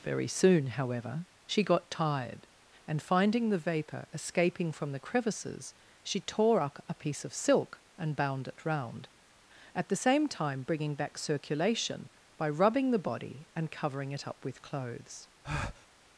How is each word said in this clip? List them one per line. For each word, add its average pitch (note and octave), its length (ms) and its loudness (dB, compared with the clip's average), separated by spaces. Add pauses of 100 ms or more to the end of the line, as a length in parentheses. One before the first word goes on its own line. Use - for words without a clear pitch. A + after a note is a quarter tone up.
Very C3+ 240 -2
soon, F3 400 6
however, B2 580 -4 (200)
she - 160 2
got F3 300 2
tired, C#3+ 560 -2 (400)
and D#3 140 -2
finding G#3+ 480 4
the G#3 100 2
vapour D3+ 540 -4
escaping F3 580 0
from D3 220 -4
the C3+ 60 -6
crevices, - 760 -4 (280)
she - 160 -4
tore A3 400 4
up C#3+ 300 -2
a E3+ 60 -4
piece - 280 -6
of C#3 120 -10
silk - 460 2 (180)
and D#3 160 -2
bound C3+ 320 -2
it - 180 -14
round, C3 440 -4 (680)
at F3+ 140 -4
the G3 60 2
same C#4 320 4
time C#3 380 -4
bringing D3+ 320 -2
back D3 220 -4
circulation D#3+ 920 -2 (280)
by D#3 100 0
rubbing A3+ 440 4
the A3+ 80 2
body A2+ 540 -6
and D#3+ 180 -4
covering C#3 400 -4
it C#3 140 -6
up - 200 -10
with C3 160 -8
clothes. B2+ 680 -8 (880)